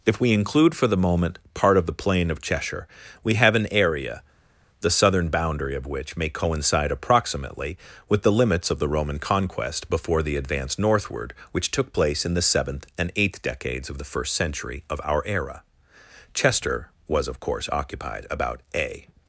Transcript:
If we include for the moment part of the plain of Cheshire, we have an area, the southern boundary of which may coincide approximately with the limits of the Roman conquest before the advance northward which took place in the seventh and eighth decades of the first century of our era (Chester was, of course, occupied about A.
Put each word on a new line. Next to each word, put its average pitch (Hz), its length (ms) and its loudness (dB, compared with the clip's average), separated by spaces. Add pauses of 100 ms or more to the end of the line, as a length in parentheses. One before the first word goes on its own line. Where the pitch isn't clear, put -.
If 113 140 4
we 123 140 4
include 147 420 4
for 127 120 2
the 104 100 2
moment 87 400 2 (160)
part 98 240 6
of 87 80 4
the 80 80 -2
plain 90 380 0
of 76 100 -4
Cheshire, - 460 -6 (360)
we 110 120 2
have 110 180 6
an 110 180 0
area, 78 520 0 (580)
the 87 100 2
southern 95 380 4
boundary 76 460 -2
of 69 120 -8
which 69 280 -8
may 82 140 -4
coincide 76 640 0
approximately 73 880 0 (280)
with 104 140 2
the 107 120 6
limits 107 360 4
of 76 100 0
the 73 100 0
Roman 73 280 -2
conquest 92 720 -2
before 82 320 0
the 76 160 -2
advance 67 400 -4
northward 101 560 0 (200)
which - 180 -2
took - 240 -2
place 76 320 0
in 87 100 -2
the 87 60 2
seventh 69 440 -2 (140)
and 87 160 -4
eighth 101 280 -4
decades 65 460 -6
of 69 80 -8
the 69 80 -8
first - 300 -6
century 73 540 -6
of 78 160 -6
our 76 200 0
era 92 380 -6 (680)
(Chester - 580 0 (160)
was, 73 220 0
of 64 100 -10
course, - 320 -4
occupied 60 580 -6
about 60 300 -4 (160)
A. - 320 -4 (220)